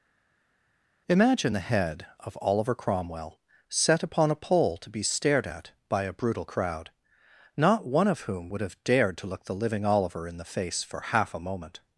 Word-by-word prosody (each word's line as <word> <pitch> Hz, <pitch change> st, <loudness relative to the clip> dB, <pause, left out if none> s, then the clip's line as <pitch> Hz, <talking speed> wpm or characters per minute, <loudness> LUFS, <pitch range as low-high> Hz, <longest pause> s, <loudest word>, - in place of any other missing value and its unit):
Imagine 200 Hz, -, +5 dB
the 105 Hz, -1 st, -4 dB
head 95 Hz, -9 st, -1 dB
of -, -, -12 dB
Oliver 110 Hz, +5 st, +1 dB
Cromwell 85 Hz, -7 st, -5 dB, 0.3 s
set 165 Hz, +3 st, +4 dB
upon 160 Hz, -3 st, +2 dB
a 150 Hz, -, +1 dB
pole 170 Hz, +2 st, +2 dB
to -, -, -16 dB
be 110 Hz, -1 st, -7 dB
stared 140 Hz, +1 st, +2 dB
at 80 Hz, -2 st, -11 dB, 0.2 s
by 100 Hz, -, 0 dB
a 95 Hz, -, -5 dB
brutal 115 Hz, +4 st, -3 dB
crowd, 80 Hz, -2 st, -5 dB, 0.7 s
not 205 Hz, +9 st, +4 dB
one 155 Hz, +9 st, +3 dB
of 200 Hz, -5 st, +1 dB
whom 90 Hz, -2 st, -7 dB
would 100 Hz, +2 st, -7 dB
have 100 Hz, -5 st, -7 dB
dared 125 Hz, -9 st, +3 dB
to 100 Hz, -, -9 dB
look 95 Hz, -, -9 dB
the 95 Hz, -, -6 dB
living 110 Hz, +1 st, -2 dB
Oliver 90 Hz, -5 st, +1 dB
in 85 Hz, 0 st, -11 dB
the 85 Hz, -, -13 dB
face -, -, -2 dB
for -, -, -10 dB
half -, -, 0 dB
a -, -, -7 dB
moment! 90 Hz, -3 st, -9 dB
105 Hz, 185 wpm, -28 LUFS, 90-145 Hz, 0.7 s, Imagine